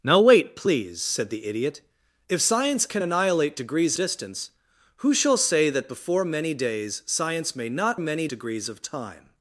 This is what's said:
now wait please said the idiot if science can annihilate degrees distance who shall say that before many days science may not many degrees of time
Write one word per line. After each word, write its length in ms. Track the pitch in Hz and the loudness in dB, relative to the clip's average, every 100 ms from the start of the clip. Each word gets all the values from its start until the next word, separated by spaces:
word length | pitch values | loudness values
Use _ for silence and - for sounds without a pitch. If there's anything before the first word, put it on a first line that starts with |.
now 160 | 131 180 | 6 6
wait 360 | 226 226 - | 10 8 6
please 460 | - 190 143 92 85 | -4 0 0 -2 -8
said 280 | - - 104 | -6 -4 -4
the 160 | 110 | -6
idiot 360 | 107 107 139 - _ _ _ _ _ | -6 -4 -4 -6 _ _ _ _ _
if 140 | 180 | 0
science 440 | - 226 277 269 | 2 2 0 -2
can 180 | - 208 | -2 -2
annihilate 540 | 175 175 190 170 151 | 0 2 2 2 0
degrees 420 | 151 120 156 165 | -2 -4 0 0
distance 560 | 156 180 - 98 95 - _ _ _ _ _ | 0 -4 -4 -10 -12 -14 _ _ _ _ _
who 160 | 277 | 0
shall 240 | 277 285 254 | 2 4 2
say 320 | - 160 156 | 2 4 4
that 200 | 135 - | 2 -4
before 340 | 123 - 180 | -10 -2 0
many 300 | 180 151 160 | 0 -2 -4
days 500 | 143 123 110 107 - | -2 -2 -2 -6 -8
science 500 | - - 160 165 160 | -6 -4 -2 -2 -6
may 140 | 131 117 | -6 -6
not 320 | 139 214 233 | -2 -2 -2
many 300 | 156 156 160 | -4 -4 -4
degrees 400 | 117 113 110 107 | -6 -6 -6 -6
of 140 | 107 | -10
time 460 | - 147 107 80 69 _ | -10 -10 -10 -14 _ _